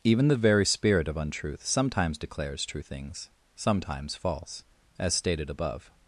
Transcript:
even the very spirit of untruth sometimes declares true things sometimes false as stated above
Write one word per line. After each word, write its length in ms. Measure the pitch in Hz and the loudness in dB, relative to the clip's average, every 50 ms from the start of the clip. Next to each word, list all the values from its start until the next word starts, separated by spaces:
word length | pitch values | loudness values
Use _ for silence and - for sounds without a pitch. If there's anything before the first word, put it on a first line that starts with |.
| _ | _
even 260 | 117 113 117 139 151 | 4 4 6 6 4
the 60 | 147 | 4
very 300 | 120 110 110 104 104 95 | 6 6 6 6 6 6
spirit 420 | - - - - 107 101 87 76 | 4 0 2 4 4 4 4 2
of 80 | 80 76 | 0 -2
untruth 480 | 78 78 76 - - - 76 69 - - | -4 -4 -4 -6 -6 -8 -8 -8 -8 -6
sometimes 540 | - - 127 135 135 - 101 87 80 76 | -2 0 0 0 0 0 0 0 0 -2
declares 480 | - - - - - 73 69 69 - - | -4 -8 -10 -6 -6 -6 -6 -6 -8 -10
true 160 | - - 73 | -8 -8 -10
things 520 | - _ 71 69 67 71 - - - _ _ _ _ _ _ | -10 _ -10 -10 -10 -12 -12 -14 -16 _ _ _ _ _ _
sometimes 580 | - - 117 107 95 - - 71 67 71 76 - | -4 -2 0 0 0 -2 -4 -8 -8 -8 -10 -12
false 480 | - - 92 78 67 - - - - _ _ _ _ _ _ _ | -4 -4 -4 -4 -4 -8 -14 -16 -18 _ _ _ _ _ _ _
as 160 | - 92 87 | -4 -2 -2
stated 380 | - - - 95 85 76 76 - | -2 0 0 -2 -2 -2 -4 -8
above 400 | 71 - 82 78 57 - - - _ _ _ | -6 -4 -4 -4 -4 -8 -12 -18 _ _ _